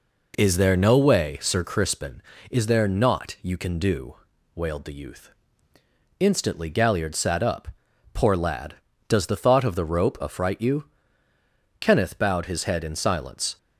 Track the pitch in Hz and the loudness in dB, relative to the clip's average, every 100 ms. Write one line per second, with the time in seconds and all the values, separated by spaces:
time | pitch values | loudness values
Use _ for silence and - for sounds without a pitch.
0 | _ _ _ - 104 87 95 92 101 131 | _ _ _ 2 2 4 4 4 6 6
1 | 139 104 76 71 - 90 85 - 95 - | 6 4 2 -6 -4 -4 -2 -2 -2 -4
2 | 69 60 - - - 127 107 113 104 95 | -8 -12 -20 -20 -4 -4 2 2 2 2
3 | 123 98 - - 90 90 92 85 95 78 | 2 0 -6 -10 -6 -4 -4 -2 0 -2
4 | 62 - _ _ _ - 82 76 78 71 | -6 -18 _ _ _ -6 -6 -6 -10 -12
5 | 67 - - _ _ _ _ _ _ _ | -14 -16 -20 _ _ _ _ _ _ _
6 | _ _ 196 190 - - 82 80 113 92 | _ _ 2 2 -2 -4 -4 0 2 2
7 | 80 - 92 87 113 - - - _ _ | -2 -4 -2 0 -2 -4 -12 -18 _ _
8 | _ - 113 92 82 67 76 - _ _ | _ 0 2 2 0 -4 -10 -18 _ _
9 | _ 110 90 101 123 131 131 92 80 85 | _ 0 0 0 4 4 2 -4 -2 0
10 | 107 - 73 - 92 101 117 147 - _ | 0 -2 -10 -4 -4 -2 -2 -2 -6 _
11 | _ _ _ _ _ _ _ _ - 185 | _ _ _ _ _ _ _ _ 2 2
12 | 90 - 104 90 90 85 - 85 78 78 | 2 -2 0 0 -2 -4 -2 -4 -4 -4
13 | 110 85 64 - - - _ | -2 -2 -6 -8 -8 -8 _